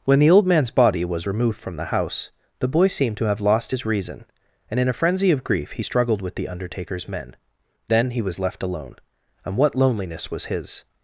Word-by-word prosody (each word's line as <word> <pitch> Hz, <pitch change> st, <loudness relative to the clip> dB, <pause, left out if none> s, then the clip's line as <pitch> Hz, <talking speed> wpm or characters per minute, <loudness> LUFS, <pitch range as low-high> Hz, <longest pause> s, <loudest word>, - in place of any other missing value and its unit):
When 135 Hz, +1 st, +5 dB
the 150 Hz, +1 st, +7 dB
old 190 Hz, +2 st, +8 dB
man's 155 Hz, -10 st, +3 dB
body 100 Hz, -9 st, +4 dB
was 85 Hz, +1 st, -4 dB
removed 110 Hz, +3 st, -1 dB
from -, -, -9 dB
the -, -, -5 dB
house, -, -, -2 dB, 0.3 s
the 125 Hz, -, 0 dB
boy 175 Hz, +7 st, +5 dB
seemed 125 Hz, -, -1 dB
to 115 Hz, -, -1 dB
have 105 Hz, 0 st, -1 dB
lost 110 Hz, +5 st, +2 dB
his 130 Hz, -2 st, -3 dB
reason, 105 Hz, -4 st, -3 dB, 0.4 s
and 115 Hz, -, -2 dB
in 125 Hz, 0 st, +2 dB
a -, -, +1 dB
frenzy 180 Hz, +7 st, +2 dB
of 135 Hz, -5 st, 0 dB
grief 90 Hz, -, -2 dB
he -, -, -5 dB
struggled 120 Hz, -4 st, +1 dB
with 90 Hz, -1 st, -7 dB
the -, -, -5 dB
undertaker's 90 Hz, 0 st, -7 dB
men. 90 Hz, -11 st, -8 dB, 0.5 s
Then 115 Hz, +3 st, +3 dB
he 120 Hz, -1 st, -2 dB
was 95 Hz, -4 st, -3 dB
left 95 Hz, 0 st, -4 dB
alone. 80 Hz, -8 st, -6 dB, 0.5 s
And 95 Hz, -, -5 dB
what 150 Hz, +3 st, +3 dB
loneliness 105 Hz, -11 st, 0 dB
was -, -, -3 dB
his! -, -, -6 dB
110 Hz, 215 wpm, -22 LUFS, 95-130 Hz, 0.5 s, old